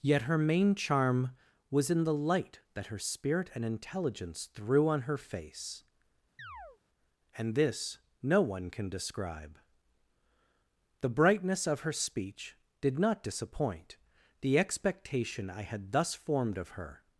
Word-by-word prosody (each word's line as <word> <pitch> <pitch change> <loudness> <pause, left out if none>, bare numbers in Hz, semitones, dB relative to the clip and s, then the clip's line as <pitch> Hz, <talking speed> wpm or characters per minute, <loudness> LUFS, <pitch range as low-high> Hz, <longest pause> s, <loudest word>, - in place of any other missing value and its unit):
Yet 145 0 +4
her 165 +5 +2
main 170 +6 +5
charm 130 -8 +2 0.4
was 140 0 +3
in 165 -1 +4
the 160 -1 +2
light 160 +5 0
that 105 -2 -8
her 105 -2 -9
spirit 155 - -1
and 120 -3 -5
intelligence 110 - -5
threw 135 +8 +4
on 155 -2 +2
her 145 +4 -2
face; 90 - -9 1.5
and 115 0 -3
this 145 -5 +1 0.2
no - - +5
one 90 -3 -3
can 100 0 -6
describe. 85 -5 -7 1.4
The 135 - +1
brightness 185 - +5
of 150 -3 +1
her 160 0 -2
speech 100 -9 -4 0.2
did 140 +1 +1
not 215 +2 +3
disappoint 110 - -5 0.4
the 135 +1 +4
expectation 175 - 0
I 105 +3 -9
had 100 -2 -9
thus 170 0 +3
formed 125 -10 -1
of 90 -3 -7
her. - - -12
135 Hz, 135 wpm, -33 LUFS, 105-160 Hz, 1.5 s, main